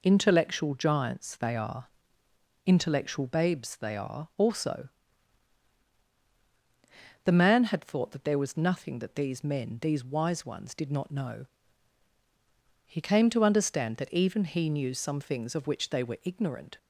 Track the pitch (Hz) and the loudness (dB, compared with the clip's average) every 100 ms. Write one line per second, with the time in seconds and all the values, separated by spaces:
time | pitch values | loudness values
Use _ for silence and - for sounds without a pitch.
0 | 185 196 - 175 - - 151 135 160 151 | 6 6 6 4 2 -4 -4 0 0 2
1 | 123 127 - - 117 117 107 127 - _ | 0 -6 -12 -6 -4 -2 -6 -8 -14 _
2 | _ _ _ _ _ _ - 180 170 143 | _ _ _ _ _ _ 4 4 4 0
3 | - - 131 160 170 151 113 - 107 104 | -2 -6 -2 2 2 0 -6 -10 -8 -6
4 | 104 113 160 - 220 208 - - 135 _ | -8 -10 -10 2 2 2 -4 -6 -10 _
5 | _ _ _ _ _ _ _ _ _ _ | _ _ _ _ _ _ _ _ _ _
6 | _ _ _ _ _ _ _ _ _ - | _ _ _ _ _ _ _ _ _ -20
7 | - _ - 175 180 240 233 175 - 143 | -20 _ 4 6 6 6 4 -2 -4 -6
8 | - 139 - 143 139 - 170 180 - 123 | -6 -4 -2 0 -2 0 0 -2 -6 -10
9 | 120 - 139 131 147 143 113 117 160 151 | -8 -4 -4 -4 -4 -4 -6 -6 -2 -2
10 | 127 151 165 170 - - 101 - 143 143 | -4 -2 -2 -4 -8 -12 -14 -10 -4 -4
11 | - 139 127 110 131 _ _ _ _ _ | -4 -8 -8 -10 -14 _ _ _ _ _
12 | _ _ _ _ _ _ _ _ _ 165 | _ _ _ _ _ _ _ _ _ -10
13 | - 208 226 233 214 208 - 151 117 110 | 2 4 4 4 4 4 2 -2 -4 -4
14 | 143 170 185 214 170 170 160 147 127 127 | -4 0 2 0 -2 -2 -2 -2 -2 -4
15 | - 143 - 131 117 156 143 - - 139 | -4 -6 -4 -6 -4 -6 -4 -4 -2 -4
16 | 123 117 180 180 196 117 - - | -4 -6 -8 -4 -4 -4 -14 -20